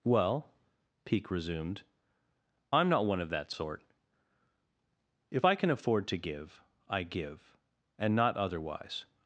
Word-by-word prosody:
"Well," 125 +4 +3 0.6
Peake - - -1
resumed, 85 +1 -4 0.9
"I'm 155 +6 +7
not 165 -10 +4
one 100 -3 +1
of 85 - -4
that - - -3
sort. 75 -1 -6 1.5
If 130 - +3
I 185 +2 +8
can 190 -2 +2
afford 110 -7 +1
to 95 - 0
give, 75 -3 -9 0.3
I 100 -2 -1
give; 85 -4 -8 0.4
and 105 +1 +2
not 115 +2 +4
otherwise. 85 -6 -4
100 Hz, 130 wpm, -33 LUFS, 85-120 Hz, 1.5 s, I